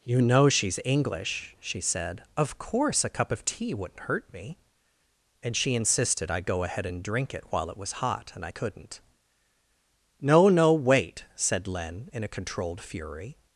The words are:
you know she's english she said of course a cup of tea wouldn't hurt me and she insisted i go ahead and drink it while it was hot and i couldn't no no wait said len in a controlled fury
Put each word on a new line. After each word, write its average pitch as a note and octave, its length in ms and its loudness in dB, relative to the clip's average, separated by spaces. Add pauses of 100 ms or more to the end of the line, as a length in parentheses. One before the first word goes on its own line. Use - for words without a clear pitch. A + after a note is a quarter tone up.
you B2 180 2
know B2+ 280 8
she's G2+ 340 0
english B2+ 760 -2
she - 200 -8
said F2 440 -4 (120)
of D3+ 220 -2
course - 460 0
a A2 60 -2
cup - 220 -2
of A#2 140 -4
tea A3+ 280 -4
wouldn't G2 280 -8
hurt - 320 -6
me G#2 240 -14 (840)
and A#2+ 120 -4
she C3 200 0
insisted - 560 0
i F2+ 100 -2
go F2+ 220 -2
ahead F#2+ 220 -4
and F2+ 180 -8
drink A#2 300 -4
it - 180 -10
while F2 180 -2
it - 80 -12
was G2 160 -10
hot A#2+ 420 -4
and - 80 -10
i E2+ 80 -10
couldn't - 520 -10 (1200)
no D#3+ 280 8
no E3 240 6
wait C3 520 2 (100)
said G2 320 -2
len F2+ 440 -8
in A2+ 120 -8
a G#2 60 -8
controlled F2+ 520 -8
fury D#2+ 560 -12 (180)